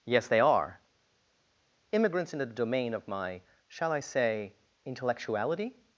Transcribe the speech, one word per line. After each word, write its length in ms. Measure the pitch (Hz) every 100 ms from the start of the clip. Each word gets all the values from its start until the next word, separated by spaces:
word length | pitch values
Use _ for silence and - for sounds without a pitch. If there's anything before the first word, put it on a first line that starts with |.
"Yes 220 | - 120
they 140 | - 113
are; 420 | 139 113 73 - _ _ _ _ _ _ _ _ _ _ _
immigrants 420 | 214 214 175 165
in 60 | 156
the 60 |
domain 480 | 127 110 113 131 120
of 140 | 110 -
my 340 | 98 92 92 _ _ _
shall 240 | - 165
I 80 | 147
say 560 | - 139 117 107 101 _ _ _ -
intellectuality?" 920 | 131 127 117 - 107 120 170 226 - _